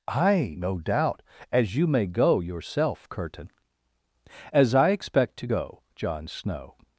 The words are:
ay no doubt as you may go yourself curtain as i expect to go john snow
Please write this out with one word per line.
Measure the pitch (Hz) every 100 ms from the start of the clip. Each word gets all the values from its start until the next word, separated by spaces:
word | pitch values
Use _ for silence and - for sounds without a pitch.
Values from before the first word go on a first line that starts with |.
| -
ay | 117 180 196 110 76
no | 90 92
doubt | 82 113 156 - _ - -
as | 127 110 113
you | 165
may | 135 95
go | 90 151 123
yourself | 87 85 - - 151 - -
curtain | - 82 - - _ _ _ _ _ _ _ _ - -
as | 147 127
i | 131 165
expect | 202 - 139 123 -
to |
go | 123 101 76 - _
john | - 95 78 82
snow | - 101 78 69 _ _